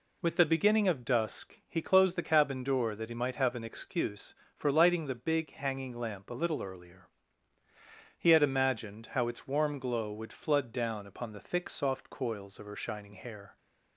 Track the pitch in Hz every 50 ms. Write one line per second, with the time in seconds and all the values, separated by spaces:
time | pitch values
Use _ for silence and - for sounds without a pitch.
0 | _ _ _ _ - 170 - - 170 147 160 156 196 208 214 220 208 196 156 127
1 | 120 - 127 117 110 107 - - - _ - _ _ _ - 165 156 - - 190
2 | 190 185 175 - 160 - 160 156 147 139 139 131 123 135 135 131 120 113 107 104
3 | 110 110 117 120 120 127 123 - 135 123 117 120 113 113 - - - _ - 175
4 | 143 107 101 104 - - - _ _ _ _ _ - 147 139 156 170 175 175 165
5 | 156 139 127 113 _ 165 160 160 160 - - - 143 135 135 135 135 131 120 120
6 | 120 113 104 95 95 - 123 127 165 170 160 123 104 95 92 90 90 87 90 95
7 | 92 _ _ _ _ _ _ _ _ _ _ _ _ _ _ - - - - -
8 | - - _ _ - 170 165 156 147 139 135 135 135 131 127 120 - 101 101 110
9 | 113 - - 139 120 117 117 - - - 135 147 156 147 147 135 127 127 123 117
10 | 110 107 104 107 113 107 - - - 156 151 143 135 120 110 127 117 117 113 104
11 | 101 101 _ - 120 110 107 104 - - - 180 180 - - - 147 135 131 -
12 | _ - - - 135 117 110 104 98 98 - - 104 104 104 - - - 107 104
13 | 104 101 104 - - 120 110 104 101 - - _ _ _ _ _ _ _ _